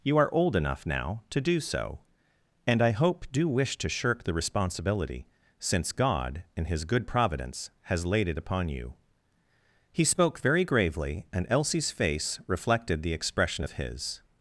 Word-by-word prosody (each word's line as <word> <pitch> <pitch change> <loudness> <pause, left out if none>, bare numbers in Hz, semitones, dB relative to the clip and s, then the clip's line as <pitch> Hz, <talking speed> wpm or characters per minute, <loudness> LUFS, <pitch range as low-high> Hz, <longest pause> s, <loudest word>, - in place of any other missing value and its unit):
You 145 +2 +3
are 145 -1 +5
old 170 +2 +3
enough 70 -5 -1
now 105 +8 -3
to - - 0
do 170 +4 +2
so, 145 - -4 0.7
and 120 -1 +4
I 115 0 +6
hope 175 +10 +1
do 150 +6 +2
wish 135 -3 +1
to - - -3
shirk 120 -1 0
the 95 - -2
responsibility, 90 -4 -2 0.3
since - - 0
God, 65 +6 0
in 85 - -3
His 80 -1 -3
good 120 +6 +1
providence, 75 - -1
has 85 -1 -2
laid 105 +3 +2
it 85 - -3
upon 95 -3 -3
you." 60 -3 -9 1.0
He 165 - +2
spoke 170 +1 +4
very 160 +9 +4
gravely 85 - 0
and 90 -1 -1
Elsie's 145 +5 +2
face 75 +1 0
reflected 115 -9 0
the 85 -1 -1
expression 80 - 0
of - - -6
his. 60 +1 -6
105 Hz, 165 wpm, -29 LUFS, -, 1.0 s, I